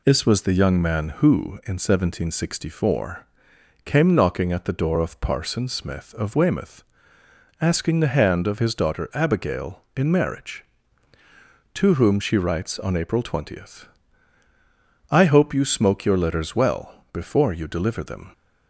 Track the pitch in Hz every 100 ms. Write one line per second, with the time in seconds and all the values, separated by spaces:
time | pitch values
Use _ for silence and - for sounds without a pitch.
0 | - 135 - 101 - 92 95 90 85 80
1 | 78 - 151 131 - 92 - 90 - 95
2 | 90 - 82 - 87 - 78 - 107 65
3 | 53 90 _ _ _ _ _ _ - 147
4 | 175 170 90 - 90 87 - 90 82 80
5 | 82 - - 65 - - 127 - 143 139
6 | - - 107 135 175 80 - - _ _
7 | _ _ _ _ _ _ 160 170 - 165
8 | 151 135 101 87 87 101 113 - 80 78
9 | 82 143 160 104 78 65 71 - _ -
10 | 143 180 87 - - - _ _ _ _
11 | _ _ _ - _ _ _ - 196 147
12 | 110 101 - 107 87 82 - - 98 90
13 | 82 117 120 76 85 - 98 - - _
14 | _ _ _ _ _ _ _ _ _ _
15 | _ 151 185 147 151 135 135 - 101 98
16 | 104 95 82 80 80 - 127 67 - -
17 | _ 90 85 139 139 82 78 85 104 110
18 | 76 50 - _ _ _